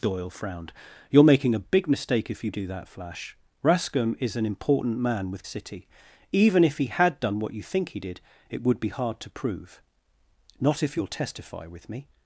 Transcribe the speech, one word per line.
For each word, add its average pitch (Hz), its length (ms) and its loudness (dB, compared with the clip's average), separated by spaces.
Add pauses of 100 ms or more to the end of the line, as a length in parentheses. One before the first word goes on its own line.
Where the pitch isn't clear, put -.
Doyle 92 300 -4
frowned. 87 420 -10 (380)
"You're 143 120 10
making 135 300 6
a 104 140 -4
big 185 200 2
mistake 123 440 -2
if - 120 -8
you 113 60 -4
do 101 160 -6
that, 92 220 -10
Flash. - 500 -14 (260)
Rascomb 135 560 2
is 120 160 -4
an 110 120 0
important 117 500 0
man 117 320 -2
with 95 160 -10
city. - 420 -12 (460)
Even 196 320 6
if 143 120 2
he 139 100 0
had 180 340 0
done 104 180 0
what 107 140 -4
you 104 100 -8
think 190 280 -4
he 98 100 -8
did, 90 180 -8 (300)
it 113 160 -8
would 123 160 2
be 110 80 -2
hard 117 320 -6
to - 100 -14
prove." - 500 -8 (800)
"Not 143 240 0
if 139 140 -4
you'll 101 100 -2
testify - 600 -10
with 85 220 -16
me." 127 200 -12 (160)